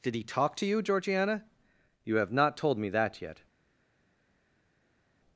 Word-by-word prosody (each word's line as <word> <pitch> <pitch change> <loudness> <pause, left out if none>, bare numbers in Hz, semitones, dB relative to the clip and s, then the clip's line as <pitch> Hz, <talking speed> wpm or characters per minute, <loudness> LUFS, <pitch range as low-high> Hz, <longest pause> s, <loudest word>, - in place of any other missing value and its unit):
Did 125 -3 -3
he 115 - -4
talk 145 +6 -1
to - - -2
you, 210 +2 +1
Georgiana? 195 +1 0 0.6
You 110 0 0
have 105 -1 +1
not 145 +3 +3
told 140 -7 0
me 105 -1 -3
that 110 0 0
yet." - - -12
150 Hz, 145 wpm, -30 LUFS, -, 0.6 s, not